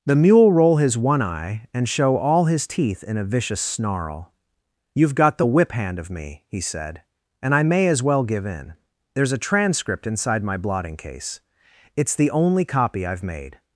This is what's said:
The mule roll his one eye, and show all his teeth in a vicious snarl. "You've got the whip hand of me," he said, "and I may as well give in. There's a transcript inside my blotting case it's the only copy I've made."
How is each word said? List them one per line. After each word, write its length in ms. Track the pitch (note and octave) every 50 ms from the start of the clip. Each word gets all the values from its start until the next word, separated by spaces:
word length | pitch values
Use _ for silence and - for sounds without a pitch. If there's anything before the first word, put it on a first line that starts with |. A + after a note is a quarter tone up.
| _
The 100 | C#3+ C#3+
mule 360 | D3 D#3+ F#3+ A3 A3+ A3+ G#3+
roll 260 | F3+ E3 E3 E3 E3
his 200 | D3+ D3 C3 A#2
one 240 | A#2 A#2 C3+ D3 C#3+
eye, 460 | A2+ F2+ E2+ D#2 D#2+ F#2 G#2+ A2 A#2 _ -
and 140 | B2 B2
show 300 | A2+ - - C#3+ C3+ C3
all 280 | G#2 - C#3+ D#3 F3 F3
his 220 | D#3 E3 D3+ -
teeth 380 | - - - D#3 A2 F#2 - -
in 140 | - G#2+
a 60 | G#2+ G2+
vicious 360 | F#2+ A#2 B2 - - A2 -
snarl. 720 | - - - - A2 G#2 G2 F2+ E2 D#2 D2+ D#2 E2 _ _ _ _ _ _ _ _ _ _ _ _ _ _
"You've 220 | C3+ D#3+ D3+ C3+
got 220 | C#3+ D3+ D3+ -
the 80 | - -
whip 260 | A#2+ A#2+ E3 E3+ -
hand 280 | - A#2+ G#2 F#2 F2+ F2+
of 100 | E2 F2
me," 340 | F#2 E2 D2+ D2 D2 - _
he 120 | _ - G2
said, 420 | E2+ - - D#2+ D#2 D2+ D#2+ - _ _ _ _ _ _ _ _
"and 120 | - C3 C#3+
I 100 | D3 D3+
may 240 | D#3+ E3+ F#3 F#3+
as 140 | F3+ D#3+ A#2+
well 220 | B2 C#3+ C#3+ C#3 B2+
give 220 | A2 A2+ G#2 F#2+
in. 280 | G2+ F2+ D2+ C#2 D#2+ D#2+ _ _ _ _ _ _ _ _
There's 180 | C3+ C#3 B2+
a 60 | C3+
transcript 680 | A#2 - - G3+ G3+ G#3 G3 F3 - - - F#2+ - -
inside 380 | A2+ A2 G#2+ - B2+ A2 G#2+ G2+
my 120 | G#2 F#2+
blotting 400 | F#2 F#2 G#2 F#2+ F#2+ F2 E2 D#2
case 460 | D#2 - D2+ C2 B1+ - - - - _ _ _ _ _ _ _ _ _ _ _
it's 180 | - D3 - -
the 140 | - D3 C#3+
only 340 | - D#3 E3 F3+ F#3 F#3 F3+
copy 420 | - - C3+ B2 A2+ - G2+ F2+
I've 180 | F2 F#2 F2+ G2
made." 340 | F#2 E2 D2 C2+ C2 - _ _ _ _